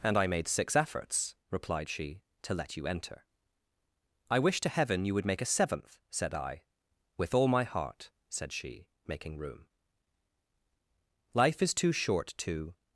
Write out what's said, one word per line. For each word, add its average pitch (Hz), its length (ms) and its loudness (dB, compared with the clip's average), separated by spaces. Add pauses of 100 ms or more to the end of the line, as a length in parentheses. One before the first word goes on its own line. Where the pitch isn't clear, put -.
And 107 140 4
I 98 100 4
made 85 200 0
six - 280 0
efforts, - 600 0 (160)
replied 80 360 -2
she, 78 340 -8 (220)
to - 100 -4
let 82 220 -4
you 71 120 -6
enter., - 380 -6 (1040)
I 123 100 4
wish 180 220 2
to 165 80 0
heaven 110 340 2
you 98 100 2
would 98 120 2
make 98 160 0
a - 40 -2
seventh, - 540 0 (100)
said - 240 -4
I., 67 280 -6 (560)
With 87 160 0
all 131 160 6
my 123 160 4
heart, - 460 -6 (180)
said - 240 -8
she, - 340 -10 (180)
making 78 320 -8
room. 73 280 -10 (1700)
Life 135 280 4
is 185 120 2
too 170 180 4
short - 460 0
to 80 360 -4 (220)